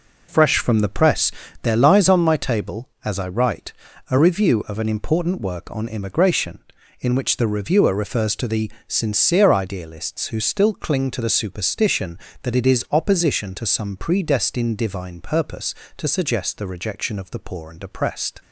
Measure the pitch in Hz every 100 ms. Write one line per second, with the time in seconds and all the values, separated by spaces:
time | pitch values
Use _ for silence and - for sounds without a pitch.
0 | _ _ _ - 151 - - 110 104 -
1 | 156 - - - - - 113 113 143 202
2 | 180 185 165 156 - 113 101 95 131 _
3 | 110 95 92 95 123 92 - - - -
4 | - 131 170 175 208 110 - 104 110 107
5 | - 170 165 190 98 90 - 107 110 107
6 | 98 156 190 - - 82 _ _ _ _
7 | 123 123 123 - 113 104 101 196 135 98
8 | 104 120 107 - 113 110 107 - _ -
9 | 110 104 - 175 196 104 95 95 80 80
10 | - - - 110 - - 214 - - 139
11 | 135 120 113 - 104 98 - - 214 -
12 | 90 85 - - 123 123 123 127 - 156
13 | - 190 170 - 98 92 107 - 101 95
14 | - 107 151 131 - 127 117 107 110 95
15 | 90 87 - 160 - - - - - -
16 | 147 - 165 110 - - 98 90 110 101
17 | - 101 95 - - 90 80 80 - -
18 | 123 - - - _